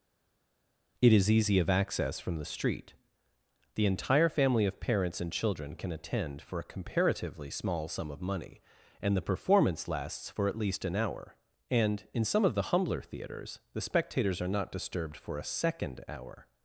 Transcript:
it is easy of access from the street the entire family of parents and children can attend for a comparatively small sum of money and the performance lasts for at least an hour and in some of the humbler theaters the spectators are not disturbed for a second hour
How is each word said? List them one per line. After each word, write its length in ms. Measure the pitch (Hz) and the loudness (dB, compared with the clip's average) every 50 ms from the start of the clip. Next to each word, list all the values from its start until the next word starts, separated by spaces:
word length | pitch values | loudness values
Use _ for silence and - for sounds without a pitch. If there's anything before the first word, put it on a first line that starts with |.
| _ _ _ _ _ _ _ _ _ _ _ _ _ _ _ _ _ _ _ _ | _ _ _ _ _ _ _ _ _ _ _ _ _ _ _ _ _ _ _ _
it 140 | 127 120 | 8 8
is 160 | 110 104 92 101 | 8 8 8 6
easy 300 | 110 113 107 104 101 92 | 4 4 4 6 4 4
of 100 | 85 85 | 6 6
access 500 | 92 95 98 - - - 78 67 73 - | 4 4 4 0 0 -2 -2 -2 -2 -4
from 180 | - - 85 | -4 -4 -2
the 80 | 78 76 | -2 -4
street 500 | - - - - 127 82 57 - - - _ _ _ _ _ _ _ _ _ _ _ _ _ _ _ _ | -8 -6 -2 -2 -2 -2 -2 -8 -16 -20 _ _ _ _ _ _ _ _ _ _ _ _ _ _ _ _
the 100 | - 104 | 2 4
entire 460 | 98 95 - - - 127 147 165 160 | 4 4 2 2 2 4 4 4 2
family 340 | - - 139 131 123 113 104 | 2 2 2 4 4 4 2
of 160 | 98 - - | 2 0 -2
parents 400 | - - 117 101 92 87 - - | -2 0 2 2 2 0 -2 -4
and 100 | 87 85 | -6 -4
children 440 | - - - 110 95 - 73 71 80 | -4 -2 0 -2 -2 -2 -6 -8 -8
can 180 | - - 90 | -6 -6 -6
attend 480 | 85 78 - - - 113 87 73 71 71 | -6 -6 -6 -4 -2 -2 -2 -4 -6 -10
for 180 | - - 92 85 | -10 -6 -6 -6
a 140 | - - | -6 -6
comparatively 760 | - 95 90 - - 165 185 170 110 - - 80 73 80 71 69 | -8 -8 -8 -4 -2 0 0 0 0 -2 -4 -8 -6 -8 -10 -8
small 360 | - - - 101 87 80 78 | -8 -4 -4 -2 -2 -2 -4
sum 240 | 78 - - 80 76 | -6 -6 -6 -6 -6
of 80 | 73 76 | -6 -6
money 420 | 90 92 98 90 65 50 - - _ _ _ - _ _ _ _ | -4 -4 -4 -4 -6 -10 -14 -20 _ _ _ -20 _ _ _ _
and 160 | - 101 101 | -2 0 0
the 60 | 95 | 0
performance 680 | - - 95 - - - 196 202 151 98 85 - - | 0 0 -4 -2 2 4 4 4 4 2 0 -2 -4
lasts 440 | - 80 73 67 85 - - - - | -4 -4 -4 -4 -6 -10 -10 -12 -10
for 180 | - - 101 | -4 -2 -2
at 80 | 101 - | -2 0
least 300 | 113 107 101 92 - - | 0 -2 -2 -2 -2 -4
an 100 | 87 87 | -2 -2
hour 400 | 101 113 95 62 52 50 - - _ _ _ _ _ _ _ | -2 -2 -2 -4 -8 -12 -16 -20 _ _ _ _ _ _ _
and 380 | 127 120 110 104 104 101 - _ - | 0 2 2 2 0 -2 -6 _ -2
in 100 | 113 110 | -2 -2
some 220 | - - 214 226 | 2 2 2 2
of 80 | 160 101 | 2 2
the 180 | 98 95 - | 0 0 2
humbler 300 | - 185 190 131 90 69 | 0 0 2 0 -2 -4
theaters 580 | - - - 64 50 - 53 52 - - - - _ _ _ | -4 -8 -10 -10 -8 -8 -8 -10 -10 -12 -14 -16 _ _ _
the 80 | 110 | -8
spectators 580 | - - - 170 160 - - 135 110 98 90 - | -6 0 -2 -2 -2 0 -2 0 2 2 0 0
are 80 | 92 | -2
not 240 | 90 101 104 90 - | 0 0 -2 -2 -4
disturbed 460 | - 92 - - - 92 82 78 73 | -6 -8 -6 -4 -4 -4 -4 -4 -8
for 200 | - - - 78 | -10 -8 -6 -6
a 60 | 73 73 | -6 -6
second 560 | - - - - 165 160 - - 73 64 58 - | -6 -6 -2 -2 -2 -2 -2 -6 -6 -6 -10 -10
hour 400 | - 71 67 - - - - - _ _ _ | -10 -10 -10 -10 -12 -14 -16 -20 _ _ _